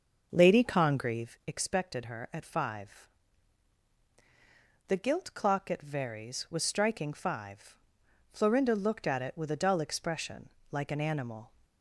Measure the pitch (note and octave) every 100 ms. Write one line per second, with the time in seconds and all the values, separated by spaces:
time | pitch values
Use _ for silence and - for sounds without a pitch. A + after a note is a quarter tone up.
0 | _ _ _ E3 F3+ A3 A#3+ F#3+ D#3+ C#3
1 | A#2+ A2+ A#2 - - - - F#3+ F3+ C3
2 | A#2 A2+ - E3 - E3 C3 G#2+ G2+ -
3 | - _ _ _ _ _ _ _ _ _
4 | _ _ _ _ _ - _ _ - F#3+
5 | B3 E4 - - G#3 G3 - F3 D3 C#3+
6 | B2+ G#2+ A2+ C3 - E3 - - G#3+ A3+
7 | D3 D3 F#3 C3 G2+ G2+ - - _ _
8 | _ _ _ - G#3+ B3 B3 G#3+ G3+ G#3+
9 | D#3+ C3 B2+ - D3+ D3+ F#3+ F#3 D3 -
10 | E3+ D#3+ - - - _ - C#3+ C#3+ D3
11 | D3+ D3+ A#2+ A2 A2 _ _ _